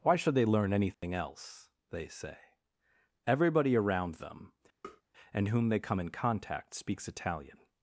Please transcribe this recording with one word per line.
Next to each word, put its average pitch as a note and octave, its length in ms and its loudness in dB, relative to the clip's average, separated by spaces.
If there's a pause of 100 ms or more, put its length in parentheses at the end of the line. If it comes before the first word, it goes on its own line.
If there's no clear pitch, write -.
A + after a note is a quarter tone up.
Why E3 120 4
should E3 180 2
they B2+ 120 6
learn G#2+ 280 4
anything F#2+ 400 0
else, - 560 -8 (220)
they E2 160 -8
say. - 300 -14 (880)
Everybody C#3+ 500 4
around F#2 400 2
them, - 380 -16 (760)
and G#2 160 0
whom A#2 220 2
they G#2+ 100 2
come G2+ 200 -2
in F2 100 -4
contact - 640 -4
speaks - 340 -8
Italian. D#2+ 520 -8 (220)